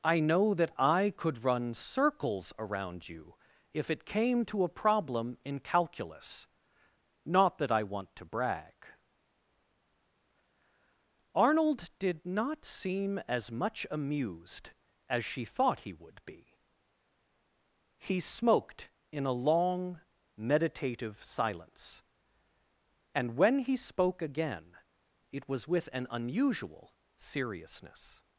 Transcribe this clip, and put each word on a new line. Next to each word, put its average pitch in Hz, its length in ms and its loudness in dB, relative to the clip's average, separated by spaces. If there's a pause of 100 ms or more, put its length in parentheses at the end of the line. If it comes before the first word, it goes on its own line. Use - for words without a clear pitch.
I 165 160 4
know 180 360 4
that 160 240 2
I 175 360 4
could 131 280 -2
run 120 320 2
circles 139 800 0
around 98 500 -4
you 82 280 -14 (360)
if 156 200 -4
it 151 120 -4
came 240 420 0
to 202 180 0
a 175 60 2
problem 131 760 0
in 139 140 -4
calculus, - 880 -2 (760)
not 185 360 4
that 135 120 0
I 110 120 4
want 98 320 -6
to - 100 -12
brag." 92 600 -4 (2500)
Arnold 302 640 4
did 175 260 -2
not 214 400 -4
seem 196 640 -4
as 123 240 -2
much 156 400 -4
amused 135 800 -4 (380)
as 120 160 0
she - 180 -6
thought 240 380 0
he 101 100 -10
would 80 320 -18
be. - 360 -18 (1400)
He 185 240 -2
smoked - 720 0 (200)
in 139 140 -4
a 123 140 0
long, 180 600 2 (380)
meditative 123 840 0
silence, - 840 -6 (1120)
and 120 220 -2
when 226 240 6
he 254 160 0
spoke - 460 0
again 127 560 -4 (520)
it 135 200 -10
was 135 180 -2
with 170 240 0
an 127 180 -4
unusual 120 840 -2 (240)
seriousness. - 1080 -8 (140)